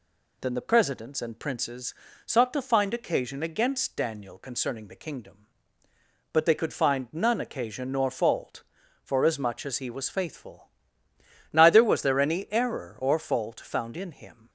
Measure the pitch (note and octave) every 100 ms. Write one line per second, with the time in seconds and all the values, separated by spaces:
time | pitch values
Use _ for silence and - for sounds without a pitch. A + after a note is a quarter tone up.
0 | _ _ _ _ C3 B2 - A#3 D3 C3
1 | A#2 C#3+ A#2 A2+ D3+ A#2+ - B2 B2 -
2 | - - - A3+ B3+ C#4+ - G#3+ G3+ A#3
3 | - D#3+ B2 C3+ E3 D#3+ B3 C4 - -
4 | B2 G#2+ G2 F#2 - B2 D3 A#2 G#2 G2
5 | D#3 C#3 G2 F#2+ G#2 _ _ _ _ _
6 | _ _ _ D#3+ D#3+ D3+ D3+ - D3+ C3+
7 | B2 D#3+ A3 A3 A#2+ C3+ A2+ G#2 B2+ C3+
8 | C3+ - E3+ G2+ - - _ _ _ _
9 | - C3+ D3+ C#3 B2+ A#2 C#3+ B2 B2+ A#2+
10 | - - F3 - G2 F2 - _ _ _
11 | _ _ _ - _ D#3+ E3 G3 A#3 D3+
12 | C#3 C3+ C#3+ E3+ - A3 B3 B2+ F2 G2+
13 | C3 D#3 - B2+ A2 - - C#3 A#2 C3
14 | F#3+ C#3 G2+ - A2